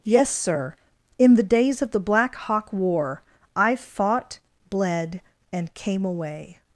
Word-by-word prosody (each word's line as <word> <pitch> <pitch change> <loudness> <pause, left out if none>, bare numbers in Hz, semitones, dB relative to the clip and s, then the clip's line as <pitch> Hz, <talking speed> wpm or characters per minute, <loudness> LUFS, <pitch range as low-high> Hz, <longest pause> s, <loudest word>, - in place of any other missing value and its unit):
Yes, 245 +5 +4
sir, 155 -5 -2 0.4
in 255 -1 +9
the 235 - +4
days 240 +6 +2
of 270 - -5
the 215 - 0
Black 220 +6 +2
Hawk 215 0 -4
war, 170 -7 -2 0.3
I 220 +5 +4
fought, 240 -1 -3 0.3
bled, 180 -3 -3 0.3
and 170 -2 -5
came 195 -2 -4
away. 170 -1 -8
200 Hz, 140 wpm, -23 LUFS, 175-235 Hz, 0.4 s, in